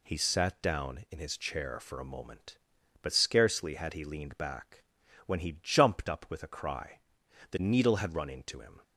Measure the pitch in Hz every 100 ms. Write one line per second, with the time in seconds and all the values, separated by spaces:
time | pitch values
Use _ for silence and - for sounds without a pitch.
0 | - 80 - - 90 - 92 76 69 67
1 | - 73 78 - - 80 69 58 - 65
2 | 65 65 - - - - _ _ _ _
3 | - - - 117 110 - 82 76 80 80
4 | 73 76 73 - 73 64 - - _ _
5 | _ - - 92 85 78 - - 135 -
6 | - 78 - 80 - - 78 65 - -
7 | _ _ _ - - 92 95 123 120 104
8 | 101 82 73 65 - 65 55 - _